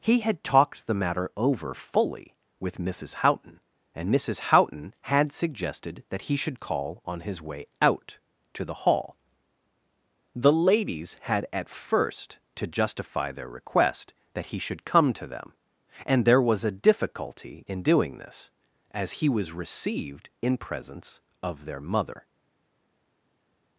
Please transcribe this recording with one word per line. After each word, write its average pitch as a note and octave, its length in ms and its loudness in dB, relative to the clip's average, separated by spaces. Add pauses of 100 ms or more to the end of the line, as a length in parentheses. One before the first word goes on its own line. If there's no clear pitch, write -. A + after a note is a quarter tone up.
He A#3 180 4
had G#3 220 -2
talked - 440 4
the A2 80 2
matter F#2 420 0
over G#2+ 380 0
fully - 600 -2 (240)
with F#2+ 200 -4
Missus F2+ 420 -4
Houghton, - 380 0 (340)
and E2 160 -4
Missus A#2 300 0 (100)
Houghton D#3 520 4
had C#3+ 320 2
suggested F2+ 760 -6
that - 160 -6
he C#3+ 140 -2
should C3+ 240 -6
call D2+ 420 -6
on F2 160 -6
his F#2 220 -6
way D2 240 -8 (160)
out - 360 0 (360)
to - 100 -6
the D#2 220 -8
Hall. - 320 0 (1160)
The C3 200 6
ladies E3 680 2
had G#2+ 280 -2
at F#2+ 160 -6
first - 680 -4 (180)
to G2 120 -6
justify D#2 680 -4
their C2 160 -10
request C2 640 0 (200)
that F2+ 140 -6
he G2 120 -6
should - 260 -8
come D3+ 280 4
to - 140 -8
them, - 260 -12 (520)
and C3 180 4
there A#2+ 180 8
was A2 220 4
a G2+ 160 -2
difficulty - 840 0
in F#2+ 160 -6
doing F2 380 4
this, - 320 -12 (400)
as G2+ 320 -4
he D3+ 60 4
was G2+ 220 0
received E2+ 760 -6 (140)
in B2 160 0
presence C#2+ 640 -10 (200)
of D#2 240 -8
their C#2+ 160 -8
mother. F2+ 460 -4 (1500)